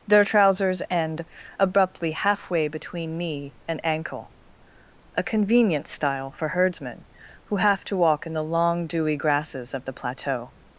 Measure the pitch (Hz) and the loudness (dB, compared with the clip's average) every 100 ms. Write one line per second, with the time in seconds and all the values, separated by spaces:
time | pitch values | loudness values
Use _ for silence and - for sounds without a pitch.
0 | - 208 202 208 196 190 190 185 - 175 | 6 4 6 6 6 4 0 -2 -2 -2
1 | 160 160 165 - - - 190 196 185 - | -2 -4 -10 -16 -18 0 2 4 2 0
2 | 165 156 202 202 - 175 151 156 - 175 | -6 -2 -2 -2 -2 0 0 -4 -8 -8
3 | 165 165 175 147 139 - - 160 165 160 | -6 -4 -4 -6 -8 -12 -8 -4 -2 -2
4 | 160 123 - - - - - - - - | -6 -10 -14 -20 -20 -20 -20 -20 -20 -20
5 | - - 185 214 202 240 220 151 - - | -8 -6 -2 0 4 4 4 2 -2 -2
6 | 143 135 135 - 156 180 185 180 131 113 | -2 -2 -8 -6 -4 0 0 0 -10 -12
7 | - - - - - 196 208 196 - 190 | -18 -20 -20 -20 -6 0 2 0 -2 2
8 | 170 151 165 160 156 165 170 170 165 165 | 4 2 -2 -4 -2 2 2 0 -2 -2
9 | 156 147 151 147 151 135 123 131 - - | 0 0 2 0 0 -4 -4 -6 -6 -6
10 | 123 131 143 127 123 - - | -8 -6 -4 -4 -6 -18 -20